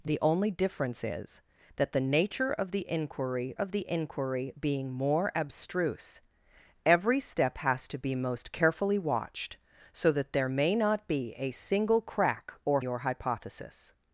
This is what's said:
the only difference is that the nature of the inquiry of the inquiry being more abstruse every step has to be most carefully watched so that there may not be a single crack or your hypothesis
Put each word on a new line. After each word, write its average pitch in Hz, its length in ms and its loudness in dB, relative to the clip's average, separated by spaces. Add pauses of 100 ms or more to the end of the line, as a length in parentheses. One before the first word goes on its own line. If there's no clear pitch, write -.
the 151 180 0
only 180 300 2
difference 160 520 -2
is 95 380 -6 (360)
that 143 160 0
the 135 80 2
nature 165 520 2
of 185 200 -4
the 196 160 -4
inquiry 131 680 -4
of 190 200 -4
the 202 160 -4
inquiry 135 720 -4
being 135 340 -2
more 143 420 0
abstruse - 880 -2 (640)
every 185 340 6
step - 400 0
has 131 300 0
to 131 100 -6
be 135 160 -2
most 127 360 -4
carefully 202 480 2
watched - 580 -2 (360)
so - 180 4
that 139 220 -2
there 131 160 2
may 143 260 4
not 214 320 2
be 127 300 -2
a 131 140 -2
single 214 500 2
crack - 520 0 (120)
or 143 180 4
your 123 160 -2
hypothesis - 960 -4 (180)